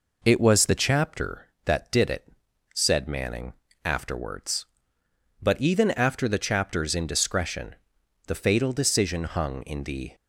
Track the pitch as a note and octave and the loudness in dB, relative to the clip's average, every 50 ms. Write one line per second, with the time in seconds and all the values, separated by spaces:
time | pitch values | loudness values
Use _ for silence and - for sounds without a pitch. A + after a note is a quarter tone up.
0 | _ _ _ _ - A#2 A#2+ - A2+ A2+ G#2+ G2+ - - - - - - C3+ C#3+ | _ _ _ _ 4 4 4 6 6 6 6 6 4 2 2 0 2 0 2 0
1 | D#3+ - - - C2+ G1+ G1+ - - _ _ _ _ - D#2 C#2 - _ - B2 | 0 -4 -4 -8 -8 -6 -8 -12 -16 _ _ _ _ 0 0 0 -2 _ 2 2
2 | G#2+ - - - _ - _ _ _ _ _ _ _ _ _ - - - E2 D2 | 2 2 0 -8 _ -20 _ _ _ _ _ _ _ _ _ 0 2 2 2 2
3 | B1+ D2 D2 C2+ C2 B1 A#1+ A#1 A#1+ B1 - _ _ _ _ _ _ E2+ D2 C2 | 0 -4 -6 -4 -4 -6 -6 -8 -10 -12 -14 _ _ _ _ _ _ -4 -4 -2
4 | - - C2+ A#1+ A#1+ G#1+ G1+ G1+ _ - - - - _ _ _ _ _ _ _ | -4 -8 -8 -8 -8 -10 -10 -12 _ -6 -6 -6 -8 _ _ _ _ _ _ _
5 | _ _ _ _ _ _ _ _ - G2+ G2 - A#2 E3+ F#3 F#3+ A3 G3+ - - | _ _ _ _ _ _ _ _ 0 0 0 2 2 0 2 2 2 2 2 2
6 | A#2+ C3 - - C3+ A2+ G#2 G2 - - A2 G2 F#2+ - - E2+ D#2 D2+ D#2+ F2 | 0 0 0 -2 -2 -2 0 -2 0 0 0 -2 -2 -2 -2 -2 -2 0 -2 -2
7 | E2+ D2 D2 - - - - F#2 E2+ - - - B1 G1+ - _ _ _ _ _ | -2 -2 -2 -2 -2 0 -2 -2 -4 -4 -6 -8 -10 -12 -14 _ _ _ _ _
8 | _ _ _ _ _ - F#2 - - G2+ G2+ A#2 C3 C3 B2 C3+ C3+ - - A#2 | _ _ _ _ _ -8 -8 0 2 4 4 4 2 0 0 0 0 2 2 2
9 | G2+ E2+ F2 E2+ E2+ D#2 - E2+ D#2+ C#2 C2 C2 - - D#2 C#2+ C#2 D2 C#2 C2+ | 2 2 0 -4 -4 -4 -2 -2 -2 -2 -4 -8 -8 -8 -8 -6 -6 -6 -6 -8
10 | B1+ B1+ - _ _ | -8 -10 -14 _ _